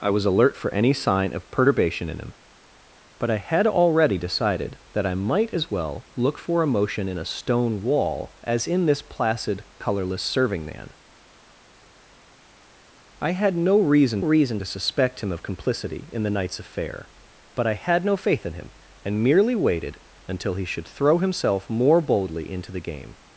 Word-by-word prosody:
I 100 Hz, -, +2 dB
was 100 Hz, 0 st, +1 dB
alert 95 Hz, -1 st, +4 dB
for -, -, -4 dB
any 115 Hz, +7 st, +4 dB
sign 95 Hz, -8 st, +1 dB
of 90 Hz, -, -9 dB
perturbation 90 Hz, -11 st, +2 dB
in 80 Hz, -, -8 dB
him; -, -, -12 dB, 0.9 s
but 120 Hz, -, -2 dB
I 110 Hz, -, +2 dB
had 165 Hz, -, +1 dB
already 160 Hz, -, +4 dB
decided 90 Hz, +1 st, -2 dB
that 105 Hz, -1 st, -1 dB
I 95 Hz, -, -1 dB
might 175 Hz, -, 0 dB
as 165 Hz, -1 st, -1 dB
well 80 Hz, -4 st, -5 dB
look 130 Hz, +4 st, 0 dB
for 170 Hz, -1 st, 0 dB
emotion 105 Hz, -7 st, 0 dB
in 90 Hz, -2 st, -5 dB
a 85 Hz, +4 st, -5 dB
stone 120 Hz, -4 st, -1 dB
wall 145 Hz, +5 st, -1 dB
as 120 Hz, 0 st, -1 dB
in 175 Hz, 0 st, +1 dB
this 145 Hz, -1 st, +2 dB
placid, 110 Hz, -2 st, -3 dB
colorless 95 Hz, -2 st, -3 dB
serving 100 Hz, -11 st, 0 dB
man. 80 Hz, -, -13 dB, 2.3 s
I 155 Hz, +4 st, 0 dB
had 195 Hz, 0 st, +1 dB
no 185 Hz, +4 st, +4 dB
reason 145 Hz, -, +4 dB
reason 140 Hz, -5 st, +2 dB
to 95 Hz, -, -7 dB
suspect 125 Hz, +7 st, -1 dB
him 100 Hz, -, -3 dB
of 85 Hz, -, -7 dB
complicity 95 Hz, -3 st, -5 dB
in 115 Hz, -, -4 dB
the 105 Hz, -1 st, -1 dB
night's 95 Hz, -2 st, -3 dB
affair, -, -, -8 dB, 0.5 s
but 120 Hz, -2 st, 0 dB
I 110 Hz, -, +2 dB
had 175 Hz, -, 0 dB
no 200 Hz, -1 st, +3 dB
faith 190 Hz, -, 0 dB
in -, -, -6 dB
him, -, -, -13 dB, 0.3 s
and 105 Hz, +3 st, -1 dB
merely 200 Hz, -, +5 dB
waited 85 Hz, -, -1 dB, 0.3 s
until 95 Hz, +1 st, -4 dB
he 95 Hz, 0 st, -5 dB
should 85 Hz, -2 st, -6 dB
throw 150 Hz, +4 st, +3 dB
himself 175 Hz, -, 0 dB
more 130 Hz, +9 st, +5 dB
boldly 95 Hz, -, -1 dB
into 90 Hz, -1 st, -8 dB
the 90 Hz, -3 st, -9 dB
game. 75 Hz, -4 st, -11 dB
115 Hz, 175 wpm, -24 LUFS, 95-155 Hz, 2.3 s, merely